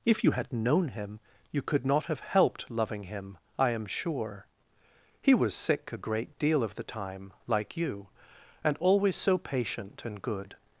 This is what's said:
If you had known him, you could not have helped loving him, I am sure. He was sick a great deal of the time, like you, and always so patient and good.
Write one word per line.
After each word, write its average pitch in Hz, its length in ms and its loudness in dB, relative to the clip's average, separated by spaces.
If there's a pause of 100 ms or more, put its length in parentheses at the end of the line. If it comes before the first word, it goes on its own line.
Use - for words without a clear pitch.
If 233 180 4
you 175 80 6
had 120 200 -4
known 123 380 2
him, 104 300 -8 (320)
you 143 100 0
could 135 240 0
not 139 200 2
have 156 160 -4
helped - 500 2
loving 110 320 -2
him, 98 340 -8 (220)
I 131 120 4
am 113 140 -4
sure. 110 600 -6 (760)
He 269 120 6
was 123 220 4
sick - 360 0
a 113 60 -6
great 110 420 -4
deal 147 240 2
of 104 120 -4
the 117 80 -8
time, 95 500 -8 (140)
like 107 300 0
you, 110 300 -4 (560)
and 147 160 2
always 190 360 4
so 185 220 2
patient 117 680 -6
and 110 180 -8
good. 98 340 -6 (240)